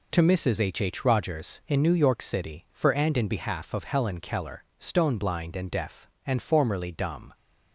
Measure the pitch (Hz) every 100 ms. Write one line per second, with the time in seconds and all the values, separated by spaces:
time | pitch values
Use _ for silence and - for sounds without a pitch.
0 | _ - 165 185 135 101 98 - 98 -
1 | 127 110 95 80 - - - 139 156 175
2 | 143 123 - 98 80 78 _ - 147 131
3 | 156 135 104 104 - 85 - 104 - 143
4 | 113 87 - 101 76 - _ _ - 180
5 | 160 113 98 87 82 92 92 95 78 -
6 | - _ - 127 - 156 127 98 87 82
7 | 90 69 57 - _ _ _